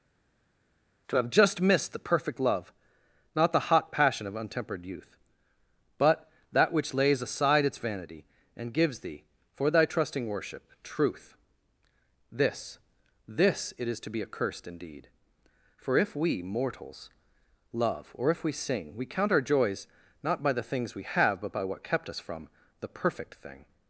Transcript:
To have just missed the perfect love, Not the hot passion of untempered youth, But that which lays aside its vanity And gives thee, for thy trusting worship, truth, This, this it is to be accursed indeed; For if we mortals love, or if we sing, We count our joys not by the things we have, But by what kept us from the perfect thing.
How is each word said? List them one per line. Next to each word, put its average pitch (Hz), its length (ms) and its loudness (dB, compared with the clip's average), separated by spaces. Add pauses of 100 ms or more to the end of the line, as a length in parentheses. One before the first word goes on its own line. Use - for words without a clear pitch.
(1080)
To 139 80 2
have 120 120 2
just 190 320 4
missed 190 300 2
the - 80 -12
perfect 156 400 -2
love, 107 320 0 (640)
Not 165 160 4
the 143 160 2
hot 160 240 4
passion 135 340 2
of 98 100 -6
untempered 107 480 -6
youth, 90 340 -12 (800)
But 151 300 4 (240)
that 143 200 4
which 156 220 0
lays 135 280 4
aside 143 440 2
its 135 120 -2
vanity 87 480 -6 (300)
And 117 180 -8
gives 147 260 0
thee, 78 240 -10 (280)
for 139 180 0
thy 160 160 6
trusting 143 400 -2
worship, 95 460 -8 (100)
truth, - 540 -2 (960)
This, - 460 -2 (500)
this 151 500 0
it 120 100 -4
is 117 140 -4
to 113 80 -8
be 107 120 -4
accursed - 460 -6
indeed; 85 420 -14 (680)
For 131 200 0
if 196 180 0
we 147 260 0
mortals 98 680 -6 (640)
love, 113 420 -2
or 135 160 0
if 165 140 -2
we 156 80 0
sing, 95 440 -6
We 123 100 -6
count 196 260 -2
our 156 100 4
joys 123 440 2 (380)
not 151 180 -2
by 143 100 2
the 120 120 -2
things 123 320 -4
we 98 80 -12
have, 110 360 2
But 104 120 -6
by 95 120 -2
what 95 200 -6
kept - 260 -2
us - 100 -10
from 80 280 -10 (320)
the 104 80 -8
perfect - 480 -4
thing. 69 300 -18 (240)